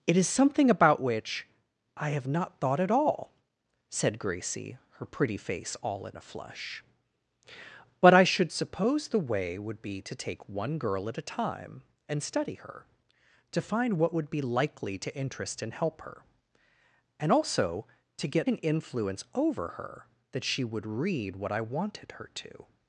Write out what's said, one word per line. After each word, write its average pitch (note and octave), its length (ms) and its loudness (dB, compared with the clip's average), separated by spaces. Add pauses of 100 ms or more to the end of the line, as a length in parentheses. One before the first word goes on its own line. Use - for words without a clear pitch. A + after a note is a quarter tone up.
"It F3 100 6
is F#3 100 4
something C#4 420 6
about E3+ 320 6
which A#2 460 -2 (480)
I D3+ 140 -4
have C#3+ 180 -2
not D#3+ 320 -2
thought C#3 200 2
at F3+ 100 0
all," C#4 440 0 (580)
said A2+ 260 0
Gracie, G#2+ 640 -6 (140)
her - 120 -12
pretty A2+ 320 -2
face - 400 -6
all G2+ 300 -6
in F2+ 80 -12
a D#2+ 60 -14
flush. - 640 -12 (1160)
"But F#3 160 12
I F#3+ 80 10
should F3 280 2
suppose B3 600 -2
the A3+ 100 2
way G2 400 -2
would G#2 220 -8
be G2 220 -6
to - 120 -10
take - 320 -8
one G#2+ 300 -4
girl G2 320 -2
at A#2+ 80 -8
a - 120 -10
time, C3 540 -6 (240)
and D3 160 -2
study - 320 -4
her, - 300 -18 (680)
to E3+ 100 0
find A3 380 0
what E3 140 2
would D#3+ 160 -2
be D3 120 -4
likely A#2+ 560 -2
to - 200 -8
interest - 440 -6
and A2+ 120 -6
help - 280 -4
her, - 220 -16 (960)
and D3+ 100 0
also A#2 560 2 (320)
to - 100 -4
get D#3 220 0
an A#3+ 100 2
influence B2+ 680 -2 (100)
over B3 340 0
her - 380 -12 (260)
that B2+ 120 -4
she - 200 -2
would A2 220 -4
read A2 500 -2
what G2 160 -4
I G#2+ 80 0
wanted C#3+ 520 -6
her - 240 -16
to." - 340 -16 (200)